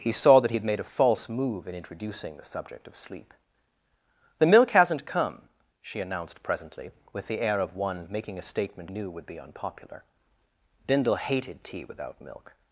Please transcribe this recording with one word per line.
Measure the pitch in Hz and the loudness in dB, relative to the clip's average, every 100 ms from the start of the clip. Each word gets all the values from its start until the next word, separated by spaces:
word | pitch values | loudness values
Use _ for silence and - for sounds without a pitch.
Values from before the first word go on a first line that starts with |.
He | 113 | -2
saw | - 151 131 | 4 8 8
that | 120 | 8
he | |
had | 113 | -2
made | 107 101 | -2 -4
a | |
false | - - 127 107 - | -4 2 2 2 -2
move | 117 135 101 85 | -4 -2 -4 -8
in | |
introducing | 90 - 85 107 101 87 76 | -10 -12 -10 -8 -8 -10 -12
the | |
subject | - 90 - 55 - | -10 -10 -10 -16 -18
of | |
sleep. | - - 98 104 - _ _ _ _ _ _ _ _ _ _ | -18 -14 -14 -14 -20 _ _ _ _ _ _ _ _ _ _
"The | 160 | 8
milk | 214 254 | 8 8
hasn't | 202 175 151 | 6 6 2
come," | - 180 113 - - _ _ _ | -2 -2 -2 -4 -20 _ _ _
she | - 110 | -12 -8
announced | 92 92 85 - | -6 -6 -8 -10
presently | - 85 82 - 71 _ _ | -4 -4 -4 -14 -16 _ _
with | 104 - | -10 -6
the | 110 | -2
air | 113 104 | 0 0
of | 92 | -2
one | 92 98 90 82 | -2 -4 -4 -6
making | 107 107 92 | -8 -8 -10
a | |
statement | - - 101 - | -6 -4 -4 -6
knew | 87 98 98 | -10 -8 -8
would | 85 | -10
be | 78 80 | -12 -14
unpopular. | 71 - 95 - - - _ _ _ _ _ _ _ _ | -14 -10 -10 -10 -18 -20 _ _ _ _ _ _ _ _
Bindle | - 139 117 | 0 2 2
hated | 101 - 135 - 80 | 0 0 -4 -4 -12
tea | - 92 | -12 -10
without | 65 - 65 - | -12 -10 -12 -12
milk. | 71 - - _ _ | -16 -16 -18 _ _